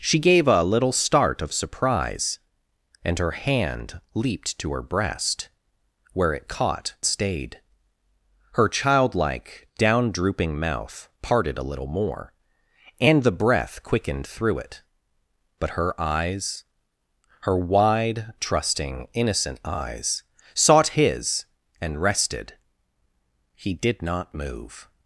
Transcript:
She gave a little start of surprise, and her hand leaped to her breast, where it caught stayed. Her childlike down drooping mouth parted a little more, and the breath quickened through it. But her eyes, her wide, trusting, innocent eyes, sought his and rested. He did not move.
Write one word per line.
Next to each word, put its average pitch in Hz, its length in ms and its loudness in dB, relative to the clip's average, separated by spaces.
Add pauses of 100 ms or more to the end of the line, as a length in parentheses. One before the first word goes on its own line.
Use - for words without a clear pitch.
She - 140 2
gave 175 300 6
a 95 160 6
little 117 280 2
start 117 520 2
of 76 100 -6
surprise, 78 840 -2 (640)
and 85 140 0
her 85 120 0
hand 80 680 -4 (140)
leaped 113 420 -4
to 73 160 -6
her 65 80 -4
breast, - 680 -4 (640)
where 87 200 2
it - 140 -8
caught - 560 -4
stayed. 85 560 -4 (920)
Her 110 160 4
childlike 98 1000 0 (120)
down 113 340 2
drooping 90 460 0
mouth 73 520 -4 (100)
parted 78 380 0
a 65 100 -6
little 67 200 -6
more, 82 440 -4 (680)
and 143 240 6
the 117 80 6
breath 95 500 0
quickened 69 420 -2
through 101 360 -2
it. - 240 -16 (760)
But 78 120 -2
her 87 300 -4
eyes, 85 640 -4 (760)
her 95 180 2
wide, 110 800 2
trusting, 67 760 -2
innocent 110 500 0
eyes, - 580 -6 (320)
sought 156 360 6
his 76 560 0 (340)
and 76 200 -4
rested. - 540 -2 (1000)
He 98 180 -4
did 113 260 0
not 87 320 -4
move. 62 560 -10 (180)